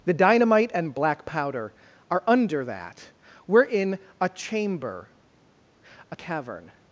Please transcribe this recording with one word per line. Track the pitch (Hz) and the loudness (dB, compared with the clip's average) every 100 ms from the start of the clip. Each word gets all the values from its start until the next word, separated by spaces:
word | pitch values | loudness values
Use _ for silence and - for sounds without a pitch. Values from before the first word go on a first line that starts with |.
The | - | -2
dynamite | 165 190 233 233 214 226 | 4 4 6 6 4 2
and | 180 165 | -2 -4
black | 135 156 147 | -2 -2 -2
powder | - 156 143 131 107 _ _ _ _ | -6 -6 -4 -6 -8 _ _ _ _
are | - - | -2 2
under | 254 220 151 | 2 2 -2
that. | 123 95 87 - - _ _ - - | -6 -10 -12 -18 -20 _ _ -20 2
We're | 214 | 4
in | 269 214 196 190 - _ | 4 0 -2 -4 -10 _
a | 185 | -4
chamber | - - 220 208 175 127 90 92 _ _ _ _ _ _ _ - - - | -4 -8 -4 -4 -4 -8 -10 -16 _ _ _ _ _ _ _ -20 -20 -20
a | |
cavern. | - - 160 123 90 85 _ _ | -16 -10 -10 -8 -14 -16 _ _